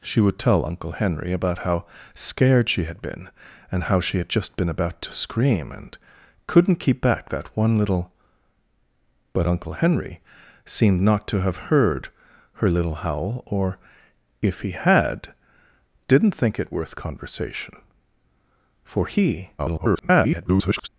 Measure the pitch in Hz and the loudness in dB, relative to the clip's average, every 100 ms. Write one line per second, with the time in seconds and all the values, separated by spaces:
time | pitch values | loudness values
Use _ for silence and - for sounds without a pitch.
0 | - - 101 95 - 95 69 87 80 - | -2 2 2 2 2 2 0 -6 -8 -4
1 | 104 80 90 90 90 87 92 85 - - | -2 -2 -4 -2 -2 -2 -2 -4 -4 -20
2 | - - - - 131 127 113 - 82 82 | -18 -4 -4 2 4 4 2 -2 -4 -6
3 | - - 90 _ - - - 92 - 95 | -10 -10 -16 _ -20 -20 -6 -4 2 0
4 | - 92 87 110 - - 87 80 85 - | 2 -4 -2 -2 -4 -4 -2 0 -4 -4
5 | - - - 113 135 98 62 - - - | -10 -6 -4 0 2 0 -4 -12 -16 -20
6 | _ - _ _ - 170 175 170 - 131 | _ -20 _ _ 4 4 4 0 0 2
7 | 127 87 - 69 - - 110 110 101 92 | 2 0 -4 -8 -6 0 2 2 2 0
8 | 90 _ _ _ _ _ _ _ _ _ | -2 _ _ _ _ _ _ _ _ _
9 | _ _ _ 95 85 87 85 82 170 131 | _ _ _ 0 0 0 -4 0 2 2
10 | - - _ - - _ - - 110 92 | -2 -12 _ -20 -20 _ -6 2 4 4
11 | 101 104 - 101 92 87 - 151 104 67 | 2 2 0 -2 -2 -4 0 2 2 0
12 | - _ _ _ _ - 104 87 85 78 | -8 _ _ _ _ -2 2 2 0 -2
13 | 85 73 87 123 - 98 95 - - _ | -4 -4 -4 -6 -4 -2 -2 -4 -16 _
14 | _ _ _ _ 104 - 101 87 175 180 | _ _ _ _ -2 -2 -8 -2 4 4
15 | 69 - - _ _ _ _ _ _ _ | 2 -6 -12 _ _ _ _ _ _ _
16 | - 135 214 - 117 - 90 85 80 - | 2 4 4 2 -2 -2 -4 -4 -6 -8
17 | - 71 - - - - - - _ _ | -8 -8 -12 -8 -8 -8 -14 -18 _ _
18 | _ _ _ _ _ _ _ _ _ 104 | _ _ _ _ _ _ _ _ _ -4
19 | - - 185 80 92 - 73 82 - 95 | 0 0 0 -2 -10 -6 -4 -2 0 0
20 | - 180 90 90 - 95 - - - | 2 2 2 -2 0 0 2 -4 -6